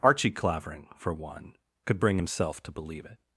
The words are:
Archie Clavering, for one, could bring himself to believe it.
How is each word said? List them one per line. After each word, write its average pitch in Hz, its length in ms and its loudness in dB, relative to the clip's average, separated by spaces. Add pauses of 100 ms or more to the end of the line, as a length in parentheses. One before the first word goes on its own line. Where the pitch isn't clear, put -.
Archie 139 280 6
Clavering, 80 560 -2 (100)
for 87 160 -2
one, 78 420 -10 (300)
could 101 140 0
bring 101 180 4
himself 85 480 -2
to - 80 -12
believe 78 340 -10
it. 113 140 -18 (180)